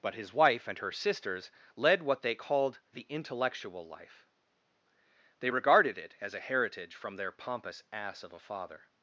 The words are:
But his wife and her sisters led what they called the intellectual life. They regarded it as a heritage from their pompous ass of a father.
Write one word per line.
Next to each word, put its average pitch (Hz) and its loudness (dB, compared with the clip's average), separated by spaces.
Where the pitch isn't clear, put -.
But 101 -4
his 101 -10
wife 127 6
and 101 -6
her 98 -4
sisters 95 -2
led 170 4
what 139 0
they 117 2
called 139 0
the 127 -12
intellectual 123 -4
life. 82 -18
They 123 0
regarded 131 6
it 85 -14
as 101 -8
a 101 -6
heritage 107 -2
from 101 -8
their 95 -4
pompous 110 -8
ass 104 -8
of 87 -14
a 85 -16
father. 90 -10